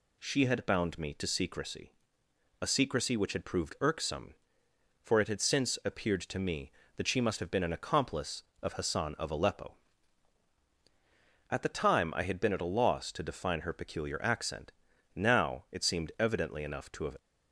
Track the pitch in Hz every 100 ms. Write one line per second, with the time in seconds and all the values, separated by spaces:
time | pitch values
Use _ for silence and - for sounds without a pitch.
0 | _ _ - 143 127 120 - 92 87 80
1 | 76 - 92 - 90 78 - - 82 _
2 | _ _ _ _ _ _ - - 135 127
3 | - 117 98 95 - 92 78 - 143 -
4 | - 69 50 - _ _ _ _ _ _
5 | - 110 101 104 - 143 123 - 101 -
6 | 110 95 - 95 95 78 69 - - -
7 | - 131 117 - 92 101 85 82 - 151
8 | 131 78 69 - _ _ - - 90 95
9 | 78 76 80 76 95 - - - _ _
10 | _ _ _ _ _ _ _ _ _ _
11 | _ _ _ _ _ 123 - - 208 147
12 | 82 - 90 95 107 92 87 101 120 69
13 | - - 82 - 92 82 85 - - 87
14 | 73 71 113 113 - - - _ _ _
15 | _ - 107 120 73 64 - 92 - 87
16 | 78 - 113 110 82 76 73 71 - -
17 | 76 - _ _ _